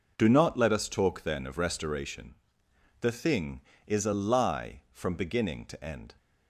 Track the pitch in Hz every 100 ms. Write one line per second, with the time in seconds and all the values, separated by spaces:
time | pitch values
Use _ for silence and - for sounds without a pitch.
0 | _ - 110 135 170 127 117 107 - -
1 | 95 87 82 76 65 71 85 - 78 71
2 | 71 - - - _ _ _ _ _ _
3 | 117 117 165 123 71 65 _ _ - 104
4 | 104 101 101 127 107 69 58 - _ -
5 | 95 85 87 120 101 64 58 - 78 67
6 | 55 - _ _